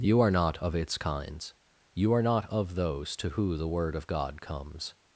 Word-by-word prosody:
You 110 +4 +7
are 115 -4 +7
not 85 -3 +3
of 90 -2 -2
its 80 -3 0
kinds. 70 -2 -5 0.4
You 105 +5 +3
are 120 0 +5
not 115 -3 +2
of 105 -4 -1
those 80 -5 -2
to - - -2
who 100 -6 0
the 80 +1 -3
word 80 -1 -1
of 80 - -6
God 70 +2 -3
comes. 75 -1 -8
85 Hz, 210 wpm, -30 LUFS, 80-105 Hz, 0.4 s, You